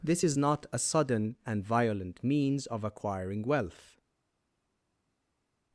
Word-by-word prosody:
This 170 +2 +3
is 155 -6 +4
not 145 +1 +2
a - - 0
sudden 120 -6 +2
and 105 -4 -3
violent 105 -5 0
means 140 +1 +1
of 115 -2 -6
acquiring 100 -1 -5
wealth. 135 - -2
120 Hz, 115 wpm, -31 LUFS, 105-145 Hz, -, is